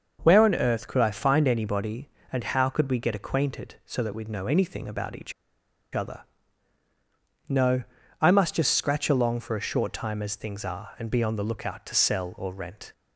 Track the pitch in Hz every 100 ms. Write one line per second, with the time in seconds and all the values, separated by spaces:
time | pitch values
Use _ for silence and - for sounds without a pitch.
0 | _ - 160 196 220 170 127 117 - 131
1 | 110 101 139 143 139 117 107 101 104 113
2 | 143 _ - 127 - 135 131 - 135 127
3 | 117 107 - 135 143 - 120 - _ -
4 | 110 110 110 104 98 156 190 - - -
5 | - - - - _ _ _ _ _ 110
6 | 98 - - _ _ _ _ _ _ _
7 | _ _ _ _ - 135 127 127 113 _
8 | _ _ 160 202 175 - 151 - - 147
9 | - 131 120 120 - 107 - 131 104 -
10 | 113 104 104 - 107 101 95 92 104 -
11 | 113 120 110 110 107 107 101 - - -
12 | - 98 90 101 95 95 87 - - _
13 | _